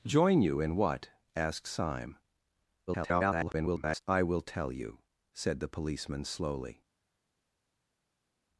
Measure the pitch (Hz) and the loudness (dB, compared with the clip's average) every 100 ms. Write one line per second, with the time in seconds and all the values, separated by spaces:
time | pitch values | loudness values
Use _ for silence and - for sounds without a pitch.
0 | 117 143 185 180 87 69 78 87 95 67 | 4 6 8 6 6 4 0 2 2 0
1 | - _ _ 80 80 - - - 85 64 | -8 _ _ -2 -2 -2 -8 -4 -2 -2
2 | 60 - _ _ _ _ _ _ - 87 | -8 -14 _ _ _ _ _ _ -6 -4
3 | 80 87 98 85 80 78 82 85 78 78 | 0 2 2 0 -2 0 0 0 -2 -4
4 | - 95 87 87 - 92 69 64 55 55 | 0 2 2 0 -2 -6 -4 -6 -8 -12
5 | _ _ _ - - 69 76 - 78 71 | _ _ _ -4 -4 -2 -4 -4 -4 -4
6 | - 71 73 - 80 71 62 - _ _ | -6 -6 -6 -4 -4 -4 -8 -14 _ _
7 | _ _ _ _ _ _ _ _ _ _ | _ _ _ _ _ _ _ _ _ _
8 | _ _ _ _ _ | _ _ _ _ _